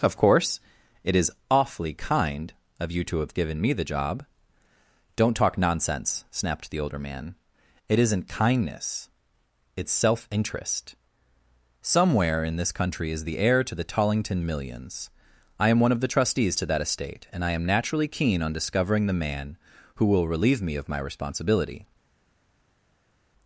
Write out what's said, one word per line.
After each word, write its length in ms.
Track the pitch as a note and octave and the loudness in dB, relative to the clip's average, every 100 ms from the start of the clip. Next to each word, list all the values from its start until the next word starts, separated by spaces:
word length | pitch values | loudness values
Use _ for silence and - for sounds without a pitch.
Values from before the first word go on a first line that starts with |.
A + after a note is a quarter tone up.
Of 160 | G2+ - | 0 4
course, 420 | G#2 C3+ - - _ _ _ _ | 6 6 4 -6 _ _ _ _
it 120 | - | 2
is 160 | F2+ E2 - _ | 2 2 -4 _
awfully 440 | C3+ C3 - E2 | 2 2 -4 -8
kind 600 | D2 - D3+ D#2+ C#2+ D#2+ _ _ _ | -6 -2 0 0 -2 -10 _ _ _
of 120 | E2+ | -4
you 120 | F2 | -4
to 140 | E2+ E2+ | -2 -2
have 140 | D2 | -2
given 280 | - D#2+ D#2 | -2 -4 -2
me 100 | A2 | -2
the 140 | A#2 | -2
job" 400 | D#2 C#2+ C#2+ A2 - _ _ _ _ _ _ _ _ | -2 -2 -4 -6 -10 _ _ _ _ _ _ _ _
"Don't 220 | - A2+ A2+ | 0 2 4
talk 220 | G2+ - | 0 2
nonsense," 680 | F2+ E2+ - C#2+ G1+ - - | 0 0 -2 -4 -6 -8 -12
snapped 400 | - F2+ D2 - | -6 -4 -4 -6
the 80 | D#2 | -6
older 180 | D2 C#2+ | -6 -6
man. 380 | C#2+ C2+ D2+ - _ _ _ _ _ | -8 -10 -12 -16 _ _ _ _ _
"It 120 | G#2+ | 2
isn't 280 | A#2+ G2 - | 4 0 -2
kindness 840 | - A2 B2+ E2 - - - - _ _ _ _ _ _ - | 0 2 2 -2 -6 -10 -12 -14 _ _ _ _ _ _ -10
it's 140 | - | -4
self 360 | - A2 A2+ - | 0 2 0 -2
interest. 640 | G#2 G#2+ - - - - - _ _ _ _ _ _ _ _ | -2 -2 -6 -6 -8 -10 -20 _ _ _ _ _ _ _ _
Somewhere 600 | - F3 F#3 A#2+ E2 D#2+ | 0 2 4 4 2 2
in 120 | D#2+ | 0
this 160 | E2 F2 | -2 -4
country 400 | - F#2 - D#2+ | -2 -4 -2 -4
is 140 | D#2+ | -4
the 120 | D#2+ D#2 | -4 0
heir 260 | G#2+ B2+ | 2 2
to 120 | B2+ | 0
the 100 | E2+ | -6
Tollington 560 | G2+ - G#2 G#2+ G#2 F#2 | -4 0 2 0 -2 -2
millions. 680 | E2 D2+ C2+ A#1+ B1+ - - _ _ _ _ - | -2 -4 -6 -12 -14 -14 -16 _ _ _ _ 0
I 100 | A2 | 4
am 100 | A#2 | 6
one 120 | A#2+ | 4
of 100 | A#2+ | 4
the 60 | B2+ | 2
trustees 480 | - B2+ - G2+ | 2 2 2 0
to 120 | - D#2+ | 0 0
that 140 | D#2 | -2
estate 480 | D2+ - C#2+ - - | -2 -6 -8 -10 -12
and 140 | F2 | -4
I 60 | F2 | -2
am 160 | E2 F2 | 0 2
naturally 420 | G#2 - D#3 D3+ | 0 0 -2 -2
keen 340 | - C#3+ F2+ | 0 2 2
on 120 | D#2+ | 0
discovering 520 | D#2 - F#2+ F2+ G#2+ G#2 | -2 0 0 2 2 2
the 80 | |
man 440 | F2+ D2+ C#2+ C#2+ E2 _ - - - | 0 -2 -4 -8 -12 _ -20 -20 0
who 100 | G#2+ | 4
will 220 | G2 E2 | 4 2
relieve 340 | D#2+ A2 C3+ | 2 2 2
me 140 | F2 D2 | -2 -4
of 120 | - | -4
my 100 | D2 | -6
responsibility. 920 | C#2 - C#2+ - E2+ G#2+ C#2+ - - _ _ _ _ _ _ _ _ _ _ _ _ _ _ _ | -6 -8 -8 -4 2 2 0 -6 -16 _ _ _ _ _ _ _ _ _ _ _ _ _ _ _